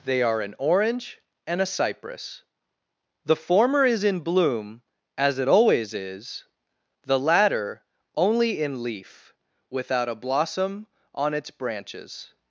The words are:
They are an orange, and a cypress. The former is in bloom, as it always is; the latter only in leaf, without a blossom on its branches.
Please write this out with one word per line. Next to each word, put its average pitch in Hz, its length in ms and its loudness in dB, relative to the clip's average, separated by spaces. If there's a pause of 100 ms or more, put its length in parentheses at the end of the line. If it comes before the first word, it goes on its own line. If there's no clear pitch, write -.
They 131 200 0
are 113 180 2
an 101 160 -6
orange, 208 600 -2 (260)
and 175 160 -2
a 190 40 2
cypress. - 800 -6 (800)
The 156 120 4
former 254 500 4
is 226 180 2
in 196 180 0
bloom, 131 600 0 (360)
as 139 200 0
it 131 100 0
always 147 460 4
is; 98 520 -8 (580)
the 135 160 2
latter 139 640 2 (320)
only 214 480 2
in 139 180 -4
leaf, - 540 -10 (340)
without 127 400 -2
a 113 60 -4
blossom 160 720 -2 (260)
on 151 220 -2
its 147 160 -6
branches. 101 840 -10 (160)